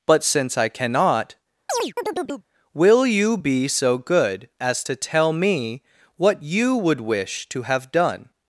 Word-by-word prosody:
But 160 -1 +5
since 135 -4 +1
I 110 - +2
cannot, 130 +10 0 1.4
will 215 - +6
you 220 -1 +2
be 135 -8 -1
so 130 -3 +2
good 125 - -1
as 125 0 -1
to 135 - -5
tell 160 +4 +1
me 155 - -2 0.3
what 190 -2 +2
you 225 +12 0
would 160 - 0
wish 110 -4 -4
to 130 - -7
have 130 +1 -3
done? 170 +1 0
150 Hz, 140 wpm, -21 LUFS, 125-185 Hz, 1.4 s, will